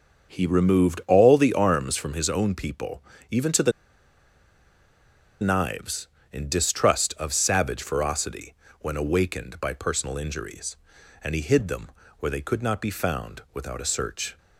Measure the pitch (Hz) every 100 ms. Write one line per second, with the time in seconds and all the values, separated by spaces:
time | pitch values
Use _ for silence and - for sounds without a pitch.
0 | _ _ _ - 87 90 92 95 90 82
1 | - 95 117 143 120 - 101 80 65 -
2 | 73 76 76 80 107 92 76 71 - -
3 | - - - 117 156 160 139 - _ _
4 | _ _ _ _ _ _ _ _ _ _
5 | _ _ _ _ 98 95 71 50 - -
6 | - _ _ 67 71 82 - - 110 80
7 | - - 78 - - 95 76 62 - 71
8 | 73 76 - 50 - _ - _ 80 73
9 | 73 87 90 - - - 69 67 - 76
10 | 67 69 76 73 50 - - - _ -
11 | - - - 80 73 143 95 62 55 _
12 | - _ 73 69 67 113 117 107 107 -
13 | 92 69 57 50 - 69 64 62 69 -
14 | 55 - - - _